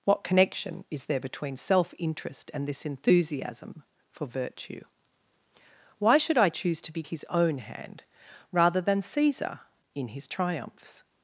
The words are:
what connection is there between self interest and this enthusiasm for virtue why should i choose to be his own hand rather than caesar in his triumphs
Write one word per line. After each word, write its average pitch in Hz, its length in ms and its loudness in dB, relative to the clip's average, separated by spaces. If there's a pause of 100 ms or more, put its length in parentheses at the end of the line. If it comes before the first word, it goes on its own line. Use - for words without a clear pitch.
what - 200 2
connection - 640 2
is 139 160 -8
there 135 140 -2
between 135 380 -8
self 185 420 2
interest - 540 -6
and 143 140 -2
this 143 180 -6
enthusiasm 151 960 0 (260)
for - 160 -8
virtue - 560 -8 (1200)
why 226 180 6
should 294 220 2
i 196 100 6
choose 165 320 -2
to - 100 -10
be 165 120 -8
his 156 280 -8
own 165 300 2
hand - 440 -12 (480)
rather 175 300 4
than 196 200 2
caesar - 600 -2 (340)
in 127 140 -4
his 131 180 -10
triumphs - 800 -6 (180)